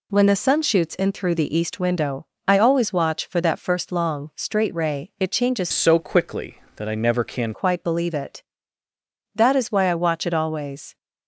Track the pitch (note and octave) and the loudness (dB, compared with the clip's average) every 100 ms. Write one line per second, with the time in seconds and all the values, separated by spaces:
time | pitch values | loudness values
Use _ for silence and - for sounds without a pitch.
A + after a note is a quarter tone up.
0 | _ G3+ G3+ G3+ - D4+ D4+ F#3+ E3 - | _ 2 4 4 2 0 2 0 0 -2
1 | F#3+ - F3+ E3+ D3+ E3 E3+ - F3+ F3 | -4 -2 -2 0 0 0 -2 -2 -2 0
2 | C#3+ C3+ - _ - G3 A#3 C#4 A3 F3+ | -2 -4 -10 _ 0 4 4 4 0 0
3 | D#3+ D#3+ - F3 E3 - - F3+ - F3+ | 0 -2 -4 0 0 -2 -2 -2 -2 -2
4 | E3+ D3 D3+ - - G#3+ G#3+ E3 D#3+ C#3+ | -2 -4 -8 -10 -4 -2 -2 -2 -2 -4
5 | - _ F#3+ - B3 B3 F3 - E3 E3 | -8 _ -4 0 0 0 -2 0 4 2
6 | - F3+ - G2+ B1+ - _ - G#2+ G#2+ | 2 0 0 -8 -8 -14 _ -8 -4 0
7 | A#2 A#2+ A2+ - A2+ G#2+ F#3 F3+ F3 E3 | 2 0 -2 -4 -4 -2 -2 0 -2 -2
8 | E3+ D3+ C#3 - _ _ _ _ _ _ | -2 -4 -8 -14 _ _ _ _ _ _
9 | _ _ _ - A#3+ C#4 A#3+ G3+ F#3 E3+ | _ _ _ 2 4 4 2 2 2 2
10 | F3 E3 E3+ D#3+ D#3+ D#3 C#3+ C#3 - _ | 0 0 0 0 -2 -4 -6 -10 -14 _
11 | _ _ | _ _